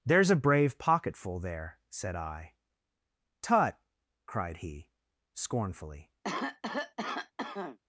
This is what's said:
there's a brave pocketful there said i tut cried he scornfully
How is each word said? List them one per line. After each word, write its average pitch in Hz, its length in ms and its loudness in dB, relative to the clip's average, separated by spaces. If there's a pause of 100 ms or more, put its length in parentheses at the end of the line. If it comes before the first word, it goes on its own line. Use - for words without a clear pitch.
there's 180 280 6
a 196 40 8
brave 143 440 4
pocketful 101 600 0
there 82 360 -8 (120)
said 92 260 -6
i 80 380 -8 (880)
tut 196 400 4 (440)
cried 87 320 -4
he 76 340 -12 (420)
scornfully 80 800 -6 (1800)